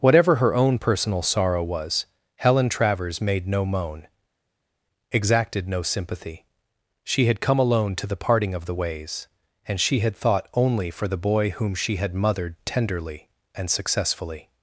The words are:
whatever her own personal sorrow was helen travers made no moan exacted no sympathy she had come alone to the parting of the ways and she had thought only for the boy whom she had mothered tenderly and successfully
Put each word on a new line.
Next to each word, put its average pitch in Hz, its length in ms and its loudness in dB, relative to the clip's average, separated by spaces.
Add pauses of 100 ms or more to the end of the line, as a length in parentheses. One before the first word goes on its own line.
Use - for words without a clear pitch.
whatever 160 360 8
her 113 180 2
own 131 240 2
personal 101 420 0
sorrow 90 420 0
was 80 440 -4 (300)
helen 127 320 2
travers 90 520 0
made 98 260 -2
no 98 160 0
moan 87 440 -4 (1040)
exacted 107 600 0
no 92 120 -2
sympathy 87 640 -8 (580)
she - 220 0
had 113 160 2
come 135 180 2
alone 113 380 2
to - 100 -6
the 101 120 -4
parting 104 360 0
of 85 120 -6
the 92 80 -4
ways 82 560 -6 (400)
and 98 100 -4
she 131 220 0
had 110 160 -2
thought 101 360 0
only 120 380 0
for - 160 -6
the 92 100 -2
boy 104 340 0
whom 101 240 -4
she 104 200 -4
had 92 180 -4
mothered 95 520 -2
tenderly 85 640 -4 (260)
and 92 160 -6
successfully - 800 -4 (140)